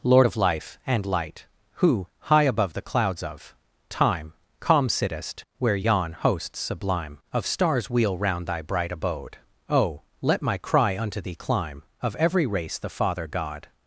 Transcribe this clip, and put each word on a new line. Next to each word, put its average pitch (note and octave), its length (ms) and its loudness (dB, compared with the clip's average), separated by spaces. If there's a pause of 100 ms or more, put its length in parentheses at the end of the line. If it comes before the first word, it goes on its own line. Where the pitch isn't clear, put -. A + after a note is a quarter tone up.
Lord B2+ 240 8
of A2 120 2
life F2+ 500 0
and A#2 180 0
light, F2 420 -2 (280)
Who, A#2 320 2 (140)
high D3+ 240 4
above G#2 300 0
the - 120 -6
clouds G2+ 360 0
of D2+ 340 -10 (320)
Time, E2 460 -2 (260)
Calm C#3+ 280 4
sittest, - 540 -4 (160)
where A2+ 180 2
yon F#2+ 360 2
hosts - 480 -4
sublime E2+ 580 -4 (140)
Of A#2+ 140 -2
stars D3 440 0
wheel A2+ 260 2
round F2+ 300 -2
thy E2+ 160 -4
bright F2 300 -2
abode, D#2+ 460 -6 (300)
Oh, G#2 340 0 (200)
let D3 180 2
my G#2 160 0
cry G#2+ 400 2
unto G#2+ 240 -4
thee F2 140 -6
climb, D#2+ 480 -4 (180)
Of A2 160 -2
every E3 300 2
race F2+ 320 -2
the G2 120 -6
Father F2+ 360 0
God! D#2 420 -6 (180)